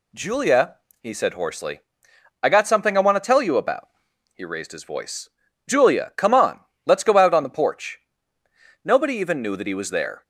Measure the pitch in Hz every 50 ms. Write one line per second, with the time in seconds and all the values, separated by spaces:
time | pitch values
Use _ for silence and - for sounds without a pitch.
0 | _ _ _ 110 - 175 233 285 269 175 127 123 143 - - _ _ _ _ _
1 | - 117 107 - 113 95 - 90 87 80 - - 85 76 76 - _ _ _ _
2 | _ _ _ _ _ _ _ _ - 139 180 208 208 - 226 208 202 214 196 196
3 | 190 202 196 196 190 - 254 285 269 180 135 107 90 - 67 50 _ _ _ _
4 | _ _ _ _ _ _ _ - 92 82 82 80 78 - - 78 - - 76 65
5 | 57 - - - - _ _ _ _ _ _ _ _ - 220 285 269 202 135 92
6 | - - _ - - 208 240 262 196 101 67 - _ _ _ _ _ 147 185 -
7 | - 220 208 196 190 180 170 160 143 131 - - 147 98 - _ - - - _
8 | _ _ _ _ _ _ _ _ _ _ _ _ _ _ _ _ _ 170 226 269
9 | 311 285 254 214 185 160 170 139 113 104 98 92 101 101 95 95 101 87 90 85
10 | 69 53 50 - _